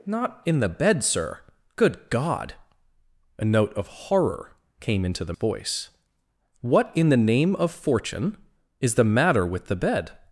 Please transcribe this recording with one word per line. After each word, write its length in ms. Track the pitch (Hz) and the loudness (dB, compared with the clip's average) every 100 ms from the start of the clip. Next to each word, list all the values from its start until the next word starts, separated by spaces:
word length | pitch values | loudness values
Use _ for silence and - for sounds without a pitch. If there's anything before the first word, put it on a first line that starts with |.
| 196 | -6
"Not 340 | 220 247 - | -4 -6 -6
in 140 | - 156 | -2 0
the 80 | 101 | 0
bed, 340 | 82 185 170 | 0 0 2
sir! 380 | - - 80 - - _ _ | 0 -2 -4 -10 -20 _ _
Good 340 | - 120 98 - | 0 0 0 -4
God!" 460 | 117 156 127 64 - _ _ _ _ _ _ _ - | -4 -2 -4 -6 -16 _ _ _ _ _ _ _ -4
a 80 | |
note 280 | 107 110 107 | 0 2 2
of 160 | - 98 - - | -2 -8 -14 -2
horror 480 | 196 127 - - _ _ _ | 0 2 -2 -14 _ _ _
came 260 | - 98 | -2 0
into 200 | 92 87 | 0 -4
the 80 | 82 | -6
voice. 600 | 85 110 53 - - - _ _ _ _ _ _ _ | -4 -4 -4 -6 -10 -12 _ _ _ _ _ _ _
"What 300 | 120 170 240 | 2 2 2
in 160 | 165 160 | 2 4
the 60 | 127 | 6
name 380 | 110 117 170 | 4 4 2
of 160 | 196 170 | 0 -2
fortune 680 | - - 113 - - 156 - _ _ _ _ | -2 -2 0 -2 -6 -6 -8 _ _ _ _
is 140 | 123 | -2
the 100 | 113 | 2
matter 420 | 110 113 175 123 87 | 2 2 2 2 0
with 200 | 90 - | -4 -6
the 100 | 92 | -4
bed?" 420 | 175 214 80 - _ | -2 -2 -6 -16 _